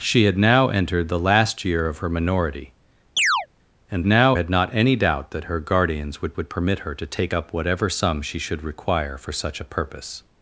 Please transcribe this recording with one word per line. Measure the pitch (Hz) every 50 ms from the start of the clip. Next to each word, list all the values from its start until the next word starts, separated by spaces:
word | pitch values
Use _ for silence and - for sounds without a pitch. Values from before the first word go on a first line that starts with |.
She | - - - 123 104
had | 104 90
now | 95 104 110 120 131 135 123
entered | - 101 90 80 90 87 85 80
the | 90 85
last | 87 95 101 110 113 110 - - -
year | 92 85 82 82
of | 80 76 -
her | - 85
minority, | 85 82 85 90 92 92 85 76 - 69 - - _ _ _ _ _ _ _ _ _ - - - - 932 - _ _ _ _ _ _ _ _ _
and | 104 90 85
now | 98 107 117 127 131 131
had | - 82 85
not | 92 90 92 87 -
any | 110 113 131 131
doubt | 110 104 87 76 69 69 -
that | - 80 73
her | - 85 82
guardians | 76 - 95 92 90 82 80 76 73 73 73 -
would | - 78 -
would | - 76 -
permit | - 92 87 92 98 -
her | - - 73
to | - -
take | 73 - - 92 87
up | - 85 82 - -
whatever | 82 80 87 90 90 110 92
sum | - - - 90 78 76
she | 73 - - 82
should | - - 87 78 73
require | 78 73 - - - 90 80 76 71 67
for | 67 - -
such | 80 - - 78 73 -
a | -
purpose. | - - - 76 69 - 67 - - - - _ _ _ _